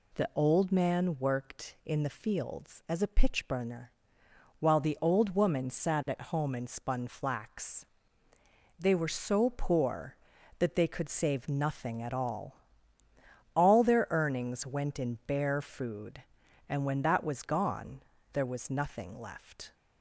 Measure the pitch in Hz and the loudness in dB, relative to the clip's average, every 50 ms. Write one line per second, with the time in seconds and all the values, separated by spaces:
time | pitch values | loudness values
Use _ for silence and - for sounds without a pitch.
0 | _ _ - - - - _ - 151 151 160 180 196 180 190 185 180 175 175 175 | _ _ -4 -4 -4 -2 _ 0 2 4 4 4 4 4 2 2 2 2 2 2
1 | 180 180 156 127 131 135 135 135 - _ - - - - - _ _ - 156 151 | 0 0 -2 -2 0 0 0 0 -4 _ -18 -16 -16 -18 -18 _ _ -2 -2 0
2 | 151 139 - - - 220 208 175 123 120 - 139 143 - - - _ - 170 170 | -2 -2 -6 -6 -4 -2 -2 -2 -2 -4 -8 -10 -12 -16 -20 -18 _ -6 -2 -2
3 | 208 - _ - - - - - - _ 139 123 120 117 120 120 123 - _ _ | -2 4 _ 8 8 8 6 0 -4 _ -4 -4 -4 -6 -10 -12 -16 -18 _ _
4 | _ _ _ _ _ _ - - - - _ _ 156 156 156 151 143 156 151 - | _ _ _ _ _ _ -20 -20 -20 -20 _ _ 2 4 4 4 4 0 -2 2
5 | - 165 180 202 226 202 170 196 208 190 151 131 131 127 - - - 170 156 151 | 2 2 4 4 2 2 2 2 2 2 2 0 -2 -4 -8 -4 -2 0 0 0
6 | 139 - - - 131 - - 160 151 139 131 120 123 123 - - _ - 127 123 | 0 -2 -6 -6 -6 -4 -4 -2 -2 -2 -2 -4 -6 -8 -10 -8 _ -4 -4 -4
7 | 123 123 - - - 135 127 110 104 - _ - - - - - - _ _ _ | -4 -8 -8 -6 -4 -4 -4 -4 -6 -12 _ -14 -14 -12 -14 -16 -18 _ _ _
8 | _ _ _ _ _ _ _ _ _ _ _ _ _ _ _ - 165 190 190 170 | _ _ _ _ _ _ _ _ _ _ _ _ _ _ _ -2 2 2 2 2
9 | 165 156 - - - - 208 202 233 247 - - - - 175 165 143 120 - 87 | 2 -2 -4 -8 -2 0 2 2 2 0 0 -2 0 2 4 4 4 2 0 -4
10 | - 131 - _ _ _ _ - - - - _ 180 175 - 190 170 160 - - | -10 -14 -16 _ _ _ _ -20 -20 -20 -2 _ -2 0 2 0 0 0 0 -6
11 | 165 147 - - 170 147 143 127 - - 143 139 143 151 - - - 123 113 113 | -6 -6 -4 -2 0 0 0 -2 -2 -4 -2 0 0 -2 -2 -4 -8 -8 -8 -6
12 | 117 120 127 131 127 120 110 101 98 98 - _ _ _ _ _ _ _ _ _ | -6 -6 -4 -2 -4 -4 -4 -6 -10 -14 -18 _ _ _ _ _ _ _ _ _
13 | _ _ _ _ _ - - - _ _ _ 160 175 190 208 233 240 240 233 240 | _ _ _ _ _ -20 -20 -20 _ _ _ 4 6 8 8 8 6 6 4 4
14 | - - 165 160 156 147 135 127 123 123 123 - - 131 127 143 143 147 - - | 2 2 0 0 0 0 0 -2 -4 -4 -6 -6 -8 -6 -4 -4 -4 -4 -4 -4
15 | 127 120 120 117 _ - 143 143 143 143 139 143 139 - - - 131 117 107 104 | -4 -4 -4 -6 _ -4 -2 -2 0 0 -2 -2 -4 -8 -8 -6 -6 -6 -6 -8
16 | 107 104 - - - _ _ _ _ _ _ _ _ - 147 143 139 139 135 139 | -10 -12 -14 -18 -20 _ _ _ _ _ _ _ _ -6 -4 -2 -2 -2 -2 0
17 | 135 156 170 - - 156 139 - - - 151 175 202 156 101 107 104 - 135 131 | 2 2 2 2 0 -4 -6 -6 -4 -2 -2 0 0 -2 -4 -6 -10 -12 -14 -16
18 | - _ _ _ _ _ - 143 135 123 127 123 - - 135 139 143 139 - - | -18 _ _ _ _ _ -4 -4 -4 -4 -6 -8 -8 -6 -4 -4 -4 -6 -8 -12
19 | 92 90 - - 117 98 - - _ - - - - - _ _ _ _ _ _ | -12 -12 -14 -14 -14 -14 -16 -16 _ -20 -20 -18 -20 -20 _ _ _ _ _ _